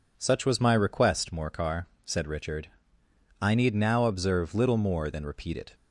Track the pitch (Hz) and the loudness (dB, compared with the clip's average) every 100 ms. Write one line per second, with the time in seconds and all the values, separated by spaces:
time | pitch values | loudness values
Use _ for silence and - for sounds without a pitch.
0 | _ _ - 131 135 117 117 113 101 - | _ _ 0 0 2 2 4 4 2 4
1 | 117 90 - 82 78 - 82 82 85 _ | 2 2 -4 -6 -6 -4 -4 -4 -8 _
2 | - 98 76 76 - 78 - _ _ _ | -6 -4 -4 -6 -6 -8 -10 _ _ _
3 | _ _ _ _ 101 113 123 104 107 120 | _ _ _ _ 0 2 2 2 2 2
4 | 120 92 95 90 82 101 123 113 101 85 | 2 0 0 0 0 0 2 2 0 0
5 | 78 78 73 - 85 69 - _ _ | -2 -6 -8 -8 -8 -8 -10 _ _